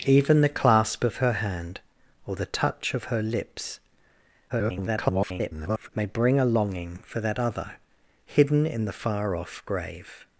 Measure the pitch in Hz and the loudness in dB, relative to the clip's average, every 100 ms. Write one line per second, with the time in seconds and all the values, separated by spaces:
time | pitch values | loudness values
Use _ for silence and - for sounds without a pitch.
0 | 135 135 135 156 147 - 127 110 110 - | 6 4 6 4 4 4 6 6 4 0
1 | 120 - 127 107 110 87 87 92 _ _ | -2 0 0 0 -2 -4 -6 -12 _ _
2 | _ _ - 95 92 - 147 - - 127 | _ _ -8 -6 -4 -2 -2 -2 -6 -6
3 | - 113 110 113 - - - - _ _ | -4 -2 0 -2 -4 -12 -12 -14 _ _
4 | _ _ _ _ _ 120 104 92 95 110 | _ _ _ _ _ -2 -2 -2 -4 0
5 | - 92 98 92 - 78 80 110 - 110 | 0 0 0 -2 -4 -4 -4 -4 -4 -4
6 | 104 113 123 135 127 113 104 92 85 87 | -2 2 4 4 4 2 0 -4 -8 -12
7 | - 117 107 107 120 95 82 - _ _ | -10 -4 -4 -2 -4 -4 -10 -14 _ _
8 | _ _ - - 139 147 156 123 107 - | _ _ -2 4 4 4 0 -2 -4 -2
9 | 113 104 104 87 82 - - 95 85 85 | -2 -2 -2 -4 -6 -12 -6 -6 -4 -12
10 | 95 - - | -16 -20 -20